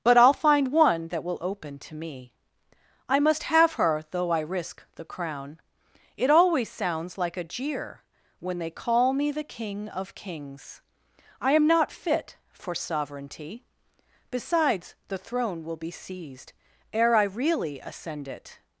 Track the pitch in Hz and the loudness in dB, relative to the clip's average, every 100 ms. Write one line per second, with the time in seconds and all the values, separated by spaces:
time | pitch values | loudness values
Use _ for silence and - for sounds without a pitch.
0 | 240 240 247 269 302 294 262 294 285 165 | 6 8 8 6 4 4 2 4 4 4
1 | 165 165 165 175 185 202 151 139 - 156 | -2 -4 -4 -4 -4 -6 -10 -12 -12 -10
2 | 165 135 127 _ _ _ _ _ _ _ | -8 -10 -14 _ _ _ _ _ _ _
3 | - 285 294 311 - 320 330 - 175 151 | -2 2 2 0 2 4 4 4 2 0
4 | 156 180 175 165 156 185 160 - - - | -2 -4 0 0 0 -6 -6 -14 -20 -16
5 | 165 - 170 143 139 160 _ _ _ _ | -14 -8 -6 -6 -10 -14 _ _ _ _
6 | _ - 262 311 359 311 226 - 190 160 | _ -2 4 6 6 4 -2 -4 -4 -2
7 | 175 - 175 180 165 - 277 269 110 107 | -6 -4 -4 -2 -8 -6 -6 -4 -8 -12
8 | _ _ _ _ 180 175 165 - - 233 | _ _ _ _ -6 -4 -4 -6 0 4
9 | 254 269 294 285 302 - 214 202 208 180 | 4 2 -2 -4 -8 -8 -8 -6 -8 -8
10 | 190 - 208 160 143 139 - - _ _ | -8 -10 -10 -8 -10 -12 -16 -20 _ _
11 | _ _ _ _ 254 302 302 330 - - | _ _ _ _ 2 4 6 4 2 -2
12 | 349 240 - - _ _ - 160 - 156 | -2 -2 -2 -20 _ _ -8 -6 -4 -4
13 | 147 143 139 - 151 226 _ _ _ _ | -4 -8 -12 -12 -12 -12 _ _ _ _
14 | _ _ _ 247 - 330 302 190 - _ | _ _ _ -8 0 2 2 0 -6 _
15 | _ 190 - 247 233 170 160 165 165 - | _ -8 -4 -2 -2 -4 -6 -6 -8 -10
16 | - 185 151 127 - _ _ _ _ 220 | -12 -10 -10 -14 -18 _ _ _ _ 0
17 | 233 226 202 196 285 311 160 143 - - | 4 4 2 0 0 0 -2 -6 -12 -12
18 | 170 151 135 120 - - _ _ | -10 -8 -8 -12 -14 -20 _ _